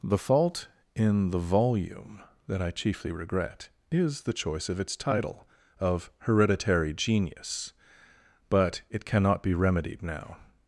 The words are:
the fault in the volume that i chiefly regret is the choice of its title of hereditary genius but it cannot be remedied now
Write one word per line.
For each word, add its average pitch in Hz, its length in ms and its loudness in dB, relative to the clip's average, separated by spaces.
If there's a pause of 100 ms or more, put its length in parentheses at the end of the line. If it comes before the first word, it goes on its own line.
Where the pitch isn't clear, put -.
the 95 140 0
fault 156 500 0 (280)
in 104 340 2
the 90 80 0
volume 101 840 0 (240)
that 95 120 -4
i 87 120 -2
chiefly - 400 -4
regret 85 580 -6 (220)
is 156 300 0
the - 120 -4
choice 78 340 -4
of 92 120 -4
its 98 160 -4
title - 520 -4 (320)
of 90 300 0 (100)
hereditary 98 720 4
genius - 840 -2 (760)
but 95 400 2
it 110 140 -6
cannot 101 400 2
be 95 100 2
remedied 87 480 2
now - 360 -10 (300)